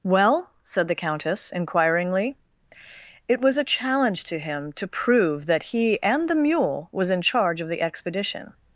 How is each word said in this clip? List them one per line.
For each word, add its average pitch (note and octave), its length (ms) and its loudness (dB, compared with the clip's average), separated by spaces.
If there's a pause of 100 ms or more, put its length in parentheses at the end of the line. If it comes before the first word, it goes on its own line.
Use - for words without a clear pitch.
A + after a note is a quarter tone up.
"Well?" G3+ 460 4 (140)
said F3 240 0
the E3+ 80 0
Countess, E3 560 0
inquiringly. F3+ 840 0 (920)
It B3 120 2
was C4 200 4
a D4 40 0
challenge C4 600 0
to E3 160 -6
him D3 340 -6
to - 140 -8
prove E3+ 580 2
that D#3+ 160 2
he A3+ 400 0
and D4 260 0
the E4+ 60 -2
mule D4 580 0
was F#3 200 -2
in F3+ 100 0
charge F3 400 0
of E3 80 -6
the E3 140 -4
expedition. F3+ 680 -6 (220)